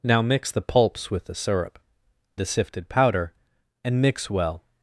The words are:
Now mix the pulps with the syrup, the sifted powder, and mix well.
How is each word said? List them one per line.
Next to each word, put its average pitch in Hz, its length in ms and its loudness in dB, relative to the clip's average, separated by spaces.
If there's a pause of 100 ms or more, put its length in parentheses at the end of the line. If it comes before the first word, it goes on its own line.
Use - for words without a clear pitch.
Now 117 180 4
mix 123 300 0
the 107 120 -2
pulps - 500 2
with 95 140 -4
the 90 100 -12
syrup, - 440 -4 (580)
the - 80 -2
sifted - 440 -4
powder, 107 440 2 (500)
and 123 180 0
mix 135 280 0
well. 85 340 -2 (200)